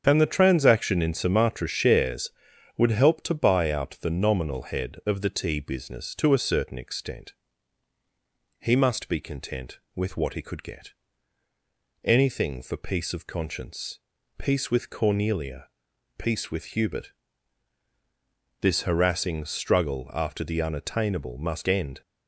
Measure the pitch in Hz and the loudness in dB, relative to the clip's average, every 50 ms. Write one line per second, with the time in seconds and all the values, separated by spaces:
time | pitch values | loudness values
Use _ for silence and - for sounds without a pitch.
0 | - 143 147 156 156 151 - - 185 190 185 160 135 131 113 110 - - 98 87 | 4 4 6 6 4 2 4 4 6 6 6 8 8 6 6 6 2 0 0 2
1 | 82 82 80 - - 90 92 107 117 113 - - 82 78 - - - 127 110 82 | 2 0 -2 0 0 2 4 4 4 2 0 -2 -6 -4 -4 2 4 6 6 6
2 | 67 64 60 60 - - _ _ _ _ _ _ _ _ _ - 117 117 110 101 | 4 0 -4 -6 -10 -12 _ _ _ _ _ _ _ _ _ 2 2 2 4 4
3 | 131 156 160 - _ - 165 147 - 107 92 90 85 78 76 71 67 - - _ | 4 4 4 2 _ -6 -4 2 4 4 4 4 2 2 0 -2 -4 -6 -8 _
4 | - 85 82 90 101 107 107 92 82 76 67 65 - - - 67 64 62 67 - | -4 -2 0 2 2 4 4 2 0 -2 -4 -6 -6 -6 -4 -4 -4 -6 -10 -6
5 | _ 104 101 98 98 98 _ - - 87 78 73 71 - 78 64 - - 64 58 | _ -2 -2 0 -2 -4 _ -2 -2 -2 -2 -2 -4 -4 -6 -6 -6 -10 -12 -10
6 | - - - - - 151 139 123 - - 85 76 67 - 65 64 64 _ - - | -10 -12 -6 0 2 2 4 2 2 0 0 0 0 -2 -8 -12 -10 _ -12 -10
7 | - - 62 53 50 - _ _ _ _ _ _ _ _ _ _ _ _ _ _ | -8 -10 -10 -10 -14 -20 _ _ _ _ _ _ _ _ _ _ _ _ _ _
8 | _ _ _ _ _ _ _ _ _ _ _ _ - 117 120 135 135 127 117 - | _ _ _ _ _ _ _ _ _ _ _ _ 0 2 4 4 4 2 0 -2
9 | - _ 87 78 - - 76 67 - - 69 65 65 - - _ _ _ _ 90 | -4 _ -4 -4 -4 -6 -10 -10 -8 -8 -8 -8 -8 -10 -16 _ _ _ _ -4
10 | 92 90 - 85 76 71 - 85 - - 92 80 - - 55 - - - _ _ | -4 -4 -2 -2 -2 -2 -2 -6 -8 -8 -10 -10 -10 -14 -14 -14 -18 -20 _ _
11 | _ _ _ _ _ _ _ _ _ _ _ _ _ _ _ _ _ _ _ _ | _ _ _ _ _ _ _ _ _ _ _ _ _ _ _ _ _ _ _ _
12 | - - 113 127 139 131 - - 98 76 67 64 - - 82 - - - 95 87 | 0 2 4 4 4 2 0 -2 -4 -4 -4 -8 -8 -8 -8 -8 -4 -4 -4 -4
13 | - - - 82 - - - 87 80 76 - - 62 - - - - - - _ | -2 -4 -8 -8 -8 -6 -6 -4 -4 -4 -6 -10 -10 -10 -12 -12 -12 -12 -14 _
14 | _ _ _ _ _ _ _ - - 139 139 139 - - 123 120 - - - - | _ _ _ _ _ _ _ -6 -2 -2 -2 -2 0 0 0 0 0 -2 -4 0
15 | 110 107 104 101 104 107 107 85 71 67 64 69 - _ _ _ _ _ _ _ | 2 2 2 2 0 0 -2 -2 -4 -8 -10 -12 -16 _ _ _ _ _ _ _
16 | _ _ _ - - 120 113 - - - - 80 - - - 117 110 92 76 62 | _ _ _ -6 -4 -2 -2 -2 -4 -6 -8 -8 -8 -6 -2 -2 -2 -2 -2 -6
17 | - - _ _ _ _ _ _ _ _ _ _ _ _ _ _ _ _ _ _ | -10 -10 _ _ _ _ _ _ _ _ _ _ _ _ _ _ _ _ _ _
18 | _ _ _ _ _ _ _ _ _ _ _ _ - 95 87 - - 92 85 85 | _ _ _ _ _ _ _ _ _ _ _ _ 0 0 0 2 -2 0 2 4
19 | 90 90 90 - - 90 80 78 78 - - - - - 104 92 85 73 69 65 | 4 2 2 0 -4 -4 -4 -4 -6 -8 -8 -10 0 2 2 4 4 0 -4 -6
20 | 64 - - 73 80 73 - - 82 78 82 80 80 80 78 71 - - - 117 | -6 -8 -4 -4 -4 -4 -4 -6 -6 -2 -2 -2 -2 -2 -4 -4 -6 -4 -2 -2
21 | 110 104 98 82 67 64 62 65 78 85 80 - - 92 95 98 80 69 65 - | -2 0 -2 -4 -6 -8 -8 -4 -4 -4 -4 -2 -2 -2 0 0 -2 -6 -10 -14
22 | _ _ _ _ _ | _ _ _ _ _